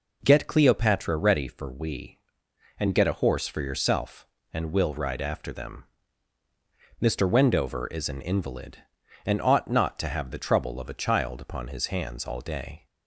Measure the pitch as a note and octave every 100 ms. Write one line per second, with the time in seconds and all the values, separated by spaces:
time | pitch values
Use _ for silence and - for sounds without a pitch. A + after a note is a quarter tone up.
0 | _ _ B2 C#3+ - D#3+ C#3+ A2+ A2 G2
1 | - D#2+ G2+ E2 C2+ - C#2 C2 D#2+ C2+
2 | - _ _ _ _ _ _ - G2+ F#2+
3 | F2 C#2+ A#2+ D2+ - - C2+ C2+ - E2+
4 | A#1 - _ _ _ E2 D#2+ F#2 E2 C#2+
5 | C#2 C2 C#2+ D#2 D#2 A#1 A1 G#1+ - _
6 | _ _ _ _ _ _ _ _ _ -
7 | A#2 - F#2 A2+ C3+ E2+ C2 C2 B1 D#2+
8 | D2+ C2+ - G2 C#2 B1+ B1 - _ _
9 | _ - - G#2 - C3+ - B2 E2 -
10 | D#2 D2+ C2+ D2 - G#2+ B1+ A#1+ C2 -
11 | - G#2 B1 B1+ A#1+ C#2 B1 C2 - F#2
12 | A#1+ A#1 - A#1+ - D2 C#2+ D2+ _ _